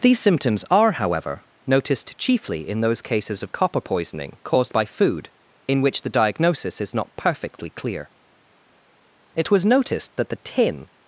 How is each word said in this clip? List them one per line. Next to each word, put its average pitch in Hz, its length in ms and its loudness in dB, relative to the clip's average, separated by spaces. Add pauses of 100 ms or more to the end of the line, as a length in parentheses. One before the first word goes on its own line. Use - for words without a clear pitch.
These 247 180 4
symptoms 135 520 2
are, 214 220 4
however, 85 500 -4 (240)
noticed 131 500 0
chiefly 90 500 -2
in 107 140 -2
those 113 220 0
cases 107 400 -2
of 101 80 -10
copper 170 300 -2
poisoning 82 600 -6
caused - 300 0
by 110 140 0
food 104 460 -2 (360)
in 135 160 0
which 135 200 0
the - 120 -6
diagnosis 117 680 0
is 104 140 -2
not - 220 -4
perfectly 131 520 -4
clear. 87 400 -8 (1300)
It 160 160 -2
was 196 160 4
noticed 233 500 0
that 117 120 -2
the - 100 -6
tin 95 500 -2 (180)